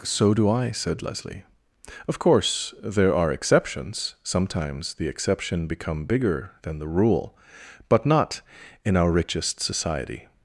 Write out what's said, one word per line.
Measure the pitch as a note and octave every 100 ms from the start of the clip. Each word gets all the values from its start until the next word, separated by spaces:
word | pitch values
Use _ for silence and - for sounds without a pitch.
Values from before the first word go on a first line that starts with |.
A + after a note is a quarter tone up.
"So | - - G#2
do | G#2 G#2
I," | A#2+ A#2+
said | A2 - D#2+
Leslie. | - - - G2 - _ _ _ - - -
"Of | -
course | F3+ B2+ - - - -
there | G#2+ G2+ F#2+
are | E2 E2
exceptions. | C2 - D3 - - C2 - - -
Sometimes | - F#2 F#2 F2+ D2 C#2 -
the | - D#2
exception | - - G2 - F2 D#2+
become | E2 - D#2
bigger | D2+ B2 A#2+ D2 F#2+ _
than | - D#2
the | D#2
rule, | E2 A2+ F2 - _ _ - - - -
but | A2+ C#3+
not | D#3 - - _ - - -
in | - F#2
our | F2
richest | E2+ D#2+ E2 - -
society. | - - - D2 A#1+ A#1+ - _